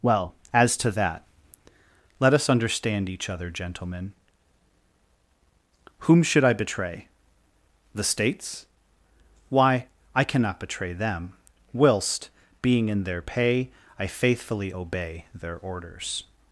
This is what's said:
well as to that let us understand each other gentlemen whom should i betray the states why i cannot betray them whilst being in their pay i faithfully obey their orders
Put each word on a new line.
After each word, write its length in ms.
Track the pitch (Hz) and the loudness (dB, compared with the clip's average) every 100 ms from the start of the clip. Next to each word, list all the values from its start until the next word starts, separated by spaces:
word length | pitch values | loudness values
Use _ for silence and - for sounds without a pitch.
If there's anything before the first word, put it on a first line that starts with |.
well 320 | 120 107 87 _ _ | 4 2 0 _ _
as 240 | 120 120 - | 4 4 4
to 140 | 120 | -2
that 320 | 101 92 80 _ _ _ _ _ _ _ _ _ _ | 0 -2 -4 _ _ _ _ _ _ _ _ _ _
let 140 | 131 | 4
us 160 | 143 - | 4 4
understand 600 | 123 113 - 113 104 92 | 2 2 -2 -2 -2 -4
each 200 | 92 - | -6 -8
other 200 | 90 87 | -8 -8
gentlemen 640 | 82 90 85 90 90 95 - _ _ _ _ _ _ _ _ _ _ _ _ _ _ _ _ - _ | -8 -10 -8 -10 -8 -10 -14 _ _ _ _ _ _ _ _ _ _ _ _ _ _ _ _ -20 _
whom 240 | - 170 | 6 6
should 200 | 160 151 | 6 4
i 100 | 131 | 4
betray 540 | 107 104 - 90 85 - _ _ _ _ _ _ _ _ | 2 -2 -4 -8 -8 -16 _ _ _ _ _ _ _ _
the 100 | 104 | -6
states 640 | 101 - 110 - - - - _ _ _ _ _ _ _ _ | -4 0 -2 -2 -12 -14 -18 _ _ _ _ _ _ _ _
why 360 | 131 131 127 - _ _ | 4 4 2 -4 _ _
i 80 | 127 | -2
cannot 380 | 135 135 110 90 | 2 2 0 -4
betray 320 | - - 92 | -12 -10 -8
them 420 | 87 110 87 90 - _ _ _ | -4 -4 -4 -10 -16 _ _ _
whilst 580 | 120 143 104 - - - _ _ _ | 4 4 4 0 -6 -10 _ _ _
being 260 | 127 120 110 | 2 2 2
in 160 | 104 | -2
their 180 | 92 87 | -2 -6
pay 480 | - - 120 123 127 _ _ - | -6 0 2 0 -2 _ _ -10
i 80 | 95 | -8
faithfully 680 | - 123 120 - 107 98 | 0 0 0 -2 -6 -4
obey 540 | 92 87 92 85 85 - | -8 -6 -6 -6 -10 -16
their 240 | - 85 85 | -12 -10 -10
orders 680 | 92 90 85 - - - - _ _ | -10 -10 -12 -12 -10 -10 -12 _ _